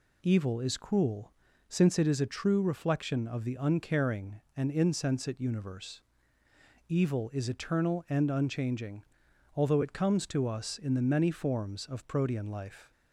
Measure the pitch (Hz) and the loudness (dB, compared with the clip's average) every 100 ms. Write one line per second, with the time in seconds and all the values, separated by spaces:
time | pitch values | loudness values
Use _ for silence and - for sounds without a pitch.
0 | _ _ 175 185 139 117 127 - - 208 | _ _ 4 4 4 -2 -2 -4 0 2
1 | 139 104 - _ _ _ _ - 180 175 | 2 -2 -12 _ _ _ _ 4 6 6
2 | 151 139 135 - 202 202 190 151 165 156 | 2 2 -2 0 2 2 2 -2 -2 -2
3 | - 131 113 117 113 127 143 165 - 156 | 0 -2 -2 -4 -6 -2 0 0 0 0
4 | 135 107 98 104 _ - 135 147 170 151 | 2 -2 -6 -14 _ -4 -2 2 2 2
5 | 139 131 - 123 127 110 101 92 - - | -2 -2 -4 -4 -4 -4 -8 -12 -14 -18
6 | _ _ _ _ _ _ - _ _ 165 | _ _ _ _ _ _ -20 _ _ 0
7 | 180 135 113 139 120 - - 165 170 175 | 2 0 -2 -4 -4 -6 -2 0 0 -2
8 | - 143 147 139 139 - 127 120 110 104 | -2 0 2 2 0 -2 -4 -4 -6 -12
9 | - _ _ _ _ - 143 151 143 - | -18 _ _ _ _ -2 2 2 0 -2
10 | 196 202 - 151 123 110 - - 147 127 | 0 0 0 -2 -2 -4 -8 -6 -2 2
11 | 123 151 170 156 147 123 104 101 - 127 | 2 4 2 0 -2 -2 -4 -10 -10 -12
12 | - 143 135 117 104 104 98 - - _ | -4 -2 0 -2 -6 -8 -10 -16 -20 _
13 | _ | _